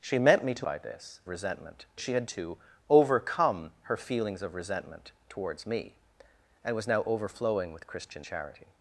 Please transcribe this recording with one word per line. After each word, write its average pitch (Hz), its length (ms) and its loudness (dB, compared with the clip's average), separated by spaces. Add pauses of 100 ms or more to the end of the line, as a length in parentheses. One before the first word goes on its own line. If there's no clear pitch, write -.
She - 160 0
meant 139 260 8
me 127 120 -2
to - 120 -6
by 73 160 -4
this - 500 -14
resentment 87 580 -8 (120)
she - 140 -4
had 120 160 0
to 87 280 -8 (320)
overcome 135 840 6 (120)
her 117 140 -2
feelings 107 440 -4
of 90 140 -8
resentment 90 580 -8 (160)
towards 92 380 -8
me, 107 280 -6 (680)
and 117 100 -2
was 107 120 -4
now 110 160 2
overflowing 107 680 -2
with 80 160 -16
Christian - 380 -12
charity. 73 460 -10 (120)